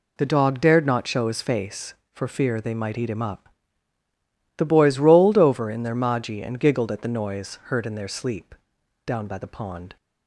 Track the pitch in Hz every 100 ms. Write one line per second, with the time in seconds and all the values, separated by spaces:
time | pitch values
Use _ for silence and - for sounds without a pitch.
0 | _ - 135 151 135 131 160 160 139 123
1 | - 131 113 110 - 117 98 - - -
2 | _ - 131 - 131 113 117 113 110 110
3 | 117 107 113 92 _ _ _ _ _ _
4 | _ _ _ _ _ - 151 160 147 131
5 | 151 170 196 208 151 127 110 113 117 120
6 | 123 117 117 104 - 123 151 131 113 104
7 | 117 117 104 98 95 - - 123 110 107
8 | 98 - 131 98 _ - _ _ _ _
9 | - 117 104 95 101 - 104 87 90 -
10 | _ _